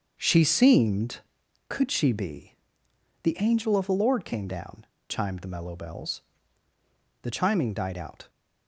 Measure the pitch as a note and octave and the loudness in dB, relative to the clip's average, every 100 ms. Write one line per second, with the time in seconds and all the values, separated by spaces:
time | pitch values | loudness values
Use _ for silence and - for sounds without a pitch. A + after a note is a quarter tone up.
0 | _ _ - E3 D#3 - C4+ G3+ A2+ G2 | _ _ 2 4 4 6 6 8 4 0
1 | A#2 - _ _ _ _ _ - C4 - | -2 -6 _ _ _ _ _ -2 -2 2
2 | C#3+ G#2 F2+ C#2+ - _ _ _ _ _ | 0 0 -4 -8 -16 _ _ _ _ _
3 | _ _ E3 D#3 G#3+ A3+ A3 G3+ F#3+ F#3+ | _ _ -2 0 0 2 2 0 0 0
4 | A3 B3+ - A2 F#2+ F2+ - - - _ | 2 0 -2 -6 -4 -6 -8 -14 -20 _
5 | _ - G2+ F#2 F#2+ F2 F2 E2+ E2 F#2 | _ -4 -2 -4 -6 -8 -8 -10 -10 -10
6 | - - _ _ _ _ _ _ _ _ | -10 -10 _ _ _ _ _ _ _ _
7 | _ _ A#2+ - B2 F#3 A#2+ G#2 F#2+ F2+ | _ _ -8 -2 0 2 0 -2 -4 -4
8 | D#2 - - _ _ _ | -10 -12 -20 _ _ _